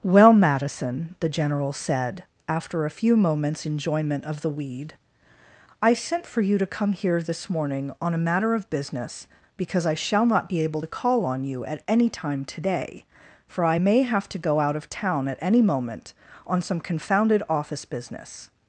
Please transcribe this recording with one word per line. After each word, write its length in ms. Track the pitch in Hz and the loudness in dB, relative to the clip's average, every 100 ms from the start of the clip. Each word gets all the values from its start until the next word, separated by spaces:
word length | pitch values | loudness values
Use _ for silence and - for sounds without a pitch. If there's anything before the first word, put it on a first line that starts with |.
"Well, 300 | 185 196 220 | 6 8 10
Madison," 800 | 220 170 135 143 - 127 131 165 - | 10 6 2 -2 -4 -4 -4 -6 -4
the 100 | 160 | -2
General 440 | 143 147 147 139 | 0 0 0 -2
said, 500 | 143 - 131 123 185 - _ - | -4 -2 -2 -2 -6 -16 _ -6
after 380 | 160 - 165 | -6 -4 -4
a 100 | 151 | -4
few 200 | - 226 | 0 2
moments' 520 | 233 180 151 147 151 156 | 4 4 2 -2 -2 -4
enjoyment 580 | 151 165 151 151 143 | -4 -2 -2 0 -2
of 160 | 151 151 | -4 -4
the 80 | 160 | -4
weed, 460 | 147 139 127 151 - _ _ _ _ - - _ _ | -4 -8 -8 -12 -16 _ _ _ _ -20 -20 _ _
"I 140 | 226 | 2
sent 320 | 240 - 339 | 2 -2 -6
for 160 | - 240 | -4 -2
you 160 | 196 202 | 2 2
to 80 | |
come 280 | 190 - 208 | 0 -2 -2
here 280 | 190 190 170 | 0 0 0
this 300 | 165 165 - | -2 -8 -4
morning 420 | 165 143 139 139 - | -2 -2 -4 -6 -6
on 140 | 170 | -4
a 100 | 165 | -2
matter 300 | 165 180 220 | 0 0 0
of 120 | 226 190 | -2 -2
business, 560 | 147 143 127 120 - - _ _ - | -6 -4 -8 -8 -12 -20 _ _ -8
because 280 | 180 180 | -2 0
I 80 | 165 | 0
shall 320 | 160 - 208 | -2 0 2
not 240 | 233 208 - | 2 2 0
be 120 | 170 | -2
able 200 | 156 156 | -2 -4
to 100 | 160 | -8
call 380 | - 247 247 | -4 0 0
on 220 | 160 127 135 | 0 -2 -4
you 180 | 127 | -6
at 180 | - 151 - | -6 -8 0
any 220 | 226 233 | 2 2
time 340 | - 151 143 | 0 -4 -4
today, 600 | 139 - 190 165 - - _ _ - - _ | -6 -6 -4 -2 -6 -12 _ _ -20 -20 _
for 180 | - | -2
I 140 | 165 165 | 0 2
may 260 | 190 233 | 4 4
have 260 | 254 214 - | 4 0 -2
to 80 | 175 | -4
go 200 | 160 151 | 0 2
out 160 | 147 | 2
of 140 | 147 - | -2 -8
town 400 | - 202 156 135 | -6 -2 -2 -2
at 100 | 135 | -4
any 220 | 170 233 | 2 4
moment 500 | 214 135 120 113 - _ - - | 4 2 -4 -10 -16 _ -20 -20
on 160 | - 180 | -4 -2
some 200 | - 170 | -2 -4
confounded 640 | - 160 - 202 220 214 - | -2 -6 0 2 4 2 2
office 360 | 156 147 147 | -2 -2 -8
business. 640 | - 127 120 - - - - _ | -8 -10 -8 -14 -14 -20 -20 _